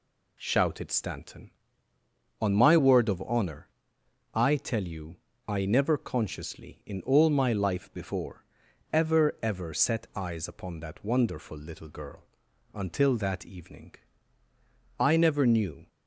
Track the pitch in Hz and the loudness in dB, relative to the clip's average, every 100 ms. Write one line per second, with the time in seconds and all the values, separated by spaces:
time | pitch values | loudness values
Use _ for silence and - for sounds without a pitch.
0 | _ _ _ _ - - 90 - 85 - | _ _ _ _ -2 2 2 0 -6 -4
1 | - 73 - - - _ _ _ _ _ | -4 -8 -12 -18 -18 _ _ _ _ _
2 | _ _ _ _ 107 101 131 165 135 127 | _ _ _ _ 0 6 6 6 6 6
3 | 107 92 - 117 92 76 - _ _ _ | 4 -4 -2 -2 -2 -6 -16 _ _ _
4 | _ _ _ 110 127 147 - 113 92 80 | _ _ _ 0 0 0 -2 -4 -2 -6
5 | 78 80 _ _ - 101 98 120 143 151 | -10 -14 _ _ -4 -2 2 2 2 -2
6 | - 123 107 - - - 73 73 - 95 | 0 -2 -2 -4 -10 -12 -16 -16 -8 -6
7 | - 139 160 143 127 107 98 92 - 92 | 2 4 4 2 2 2 0 -2 -6 -12
8 | 87 98 78 - _ _ _ _ _ 156 | -6 -6 -6 -12 _ _ _ _ _ -2
9 | 160 160 151 - 113 92 85 78 - 113 | 2 2 2 0 -4 -4 -6 -4 -2 -2
10 | - 101 92 82 - - 92 85 80 - | -4 -6 -6 -6 -8 -8 -8 -8 -10 -8
11 | 104 127 113 78 - 76 76 80 78 - | -2 2 2 -2 -10 -12 -10 -10 -12 -10
12 | 71 - _ _ _ _ _ 104 95 - | -12 -12 _ _ _ _ _ -6 -6 0
13 | 139 117 98 92 - 92 85 78 - - | 0 2 -2 -4 -8 -14 -14 -18 -18 -20
14 | _ _ _ _ _ _ _ _ _ - | _ _ _ _ _ _ _ _ _ 0
15 | 131 165 165 143 127 113 98 80 - _ | 2 4 4 4 4 4 2 -4 -18 _